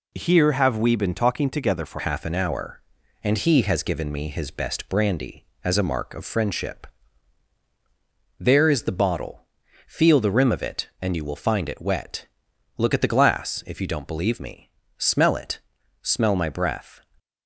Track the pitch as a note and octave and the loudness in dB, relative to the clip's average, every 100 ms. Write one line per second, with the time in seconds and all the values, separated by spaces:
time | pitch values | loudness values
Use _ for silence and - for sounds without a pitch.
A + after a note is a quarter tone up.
0 | _ - - F3 D3+ C3+ C3+ A2 A#2+ A#2 | _ -8 2 4 4 4 0 2 2 2
1 | F#2+ F2 A#2+ - C#3 D3 A#2 E2+ D#2 D2+ | 0 0 0 0 -4 -2 -2 -2 -4 -6
2 | E2+ C#2+ E2 E2+ F2+ A#1+ G1+ - _ _ | -4 -4 -4 -2 -2 -4 -8 -14 _ _
3 | _ _ G#2 G#2 E3 D#3 F#2 E2+ - D2+ | _ _ -2 0 2 2 2 -2 -2 -4
4 | D2 C#2+ D2+ D#2 C#2 - B1+ - - G2 | -4 -4 -4 -6 -8 -6 -6 -6 -2 0
5 | G#2+ E2 A#1+ - _ _ F2+ F#2+ F#2 B1 | 0 -2 -6 -14 _ _ -2 0 0 -2
6 | - - - A2+ G#2+ - A#1 - - _ | -6 -12 -6 -2 -2 -4 -8 -10 -20 _
7 | _ _ _ _ _ _ _ _ _ _ | _ _ _ _ _ _ _ _ _ _
8 | _ _ _ _ F#2+ C#3 D#3 C#3 - F#2 | _ _ _ _ 4 6 6 2 0 2
9 | G2 E2+ G1+ - _ _ _ _ _ - | 2 2 -6 -12 _ _ _ _ _ 2
10 | E3 D3 G#2 G#2 C3+ F2 A#1+ - - _ | 6 6 4 2 2 0 -4 -8 -12 _
11 | F#2+ E2+ D2 D2 - G#2+ D2 - F2 F2+ | -4 -2 -4 -2 0 0 -2 -6 -4 -4
12 | - - - _ _ _ _ - A#2 C3 | -6 -16 -16 _ _ _ _ -2 0 2
13 | C3 A#2+ C#3 - - - - F2 F2+ D#2 | 2 4 4 2 -8 -12 -10 -8 -4 -4
14 | C#2 D#2+ G2 A#2+ B1 - _ _ _ _ | -4 -2 -2 -2 -8 -14 _ _ _ _
15 | - - E3 E2 - - _ _ _ _ | -2 2 2 0 -6 -14 _ _ _ _
16 | - - A2 F#2+ D#2+ C#2+ F2 G#1 - - | -8 0 2 2 0 0 -2 -4 -14 -20
17 | _ _ _ _ | _ _ _ _